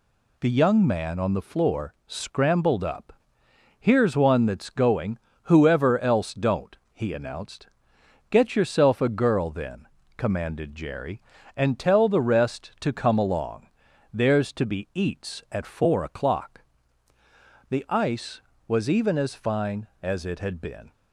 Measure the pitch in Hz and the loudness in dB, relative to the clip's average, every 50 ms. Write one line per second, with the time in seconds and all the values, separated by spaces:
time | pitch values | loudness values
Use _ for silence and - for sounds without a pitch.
0 | _ _ _ _ _ _ _ _ - 123 123 127 151 185 220 220 196 139 95 82 | _ _ _ _ _ _ _ _ -2 0 2 4 4 4 6 4 4 4 2 0
1 | 80 82 87 90 92 95 98 98 - - - 165 170 135 80 71 73 76 _ _ | -2 -4 -2 -2 0 0 0 -2 -4 -6 -4 0 0 0 0 -2 -6 -8 _ _
2 | _ _ - - - - - - 135 147 175 180 165 170 131 98 92 82 69 - | _ _ -14 -12 -12 -8 -2 0 0 2 2 2 2 0 0 0 -2 -6 -6 -8
3 | _ - - _ _ _ _ _ _ _ _ _ _ _ _ _ - 196 254 269 | _ -20 -20 _ _ _ _ _ _ _ _ _ _ _ _ _ 2 4 4 4
4 | 240 180 - 139 139 135 131 123 117 107 98 90 - - _ 131 127 120 110 82 | 4 2 2 2 4 4 4 4 2 0 0 -4 -8 -10 _ 2 2 2 2 2
5 | 82 101 117 - _ _ _ _ _ - 175 156 147 156 170 151 139 131 120 120 | -2 -8 -10 -10 _ _ _ _ _ 4 6 6 8 6 4 4 4 2 2 2
6 | 123 123 120 110 - - - - 90 113 101 76 - - - _ _ _ _ - | 2 2 0 0 0 -4 -8 -2 0 0 0 0 -4 -12 -20 _ _ _ _ -8
7 | 110 101 76 78 135 131 - 78 95 - - - - _ _ _ _ _ _ _ | -8 -6 -6 -8 -8 -10 -10 -10 -12 -14 -16 -20 -20 _ _ _ _ _ _ _
8 | _ _ _ _ _ _ - 220 247 - - 220 180 - - - 147 139 127 - | _ _ _ _ _ _ 2 2 2 2 0 -2 -2 0 2 4 4 4 4 2
9 | 131 123 110 95 120 120 110 98 85 82 78 85 73 65 62 - - _ _ _ | -2 -2 -2 0 0 2 2 0 -2 -4 -6 -8 -8 -8 -10 -16 -20 _ _ _
10 | _ _ _ - 123 107 95 87 85 80 78 76 78 73 73 76 80 71 67 64 | _ _ _ -4 -2 -2 0 -2 -2 -4 -6 -8 -10 -12 -10 -10 -10 -10 -10 -10
11 | 64 80 98 - _ _ _ - - - _ - 139 139 127 - - 175 190 214 | -10 -10 -12 -12 _ _ _ -20 -20 -16 _ -2 -2 -2 -2 -2 0 2 4 4
12 | 226 220 196 170 123 120 117 117 120 120 - - - - _ _ - 151 127 - | 4 2 2 0 2 2 4 2 2 0 -2 -14 -18 -20 _ _ -4 -4 -4 0
13 | - 123 110 107 104 95 92 80 71 58 57 57 - _ _ _ _ _ _ _ | 0 2 2 2 0 0 -2 -4 -4 -8 -10 -16 -20 _ _ _ _ _ _ _
14 | _ _ - 107 120 131 143 143 139 - - - 135 107 104 98 101 _ _ 180 | _ _ -4 0 2 4 4 2 0 -2 -4 -4 -4 -2 -2 -6 -6 _ _ -2
15 | 196 143 - _ - - - - _ _ - 101 95 - - - - 170 156 101 | -2 -2 -4 _ -14 -16 -16 -16 _ _ -8 -8 -8 -8 -4 0 0 2 2 0
16 | 78 - _ - - 135 107 76 - - _ - _ _ _ _ _ _ _ _ | -2 -6 _ -4 -2 0 0 -2 -4 -12 _ -20 _ _ _ _ _ _ _ _
17 | _ _ _ _ _ _ _ _ _ _ _ _ _ _ 131 139 - - 180 226 | _ _ _ _ _ _ _ _ _ _ _ _ _ _ -6 -6 -4 -2 -2 -2
18 | 220 143 117 117 - - - - _ _ _ _ _ - 113 113 107 127 175 226 | 0 -2 -2 -4 -8 -14 -16 -18 _ _ _ _ _ -2 -2 0 0 0 0 0
19 | 233 214 170 147 139 135 - - - 110 107 107 104 104 101 104 110 _ _ _ | 0 0 0 0 -2 -4 -6 -6 -4 -4 -2 -2 -2 -4 -4 -6 -8 _ _ _
20 | - 92 98 92 82 92 87 - - 98 92 82 - - 60 53 55 - _ _ | -4 -4 -4 -4 -4 -6 -6 -4 -6 -6 -6 -6 -10 -12 -12 -14 -20 -20 _ _
21 | _ _ | _ _